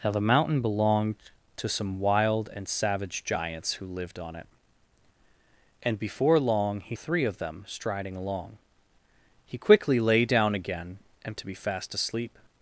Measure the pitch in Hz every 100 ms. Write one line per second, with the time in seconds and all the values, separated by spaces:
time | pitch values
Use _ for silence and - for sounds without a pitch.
0 | 107 101 104 131 - 147 113 104 107 107
1 | 107 110 - _ _ - 110 - 101 95
2 | 98 104 110 110 110 101 95 - 104 98
3 | 95 - - 90 82 82 - - 95 92
4 | 87 - 82 82 - _ _ _ _ _
5 | _ _ _ _ _ _ _ _ 120 104
6 | 107 - 139 160 127 107 104 101 - 117
7 | - 170 123 92 82 82 104 - 113 98
8 | 95 92 95 95 92 110 _ _ _ _
9 | _ _ _ _ _ 123 - 208 - 123
10 | 113 113 117 120 107 101 87 87 87 92
11 | - _ 110 107 95 95 - 92 - -
12 | - 117 120 - - _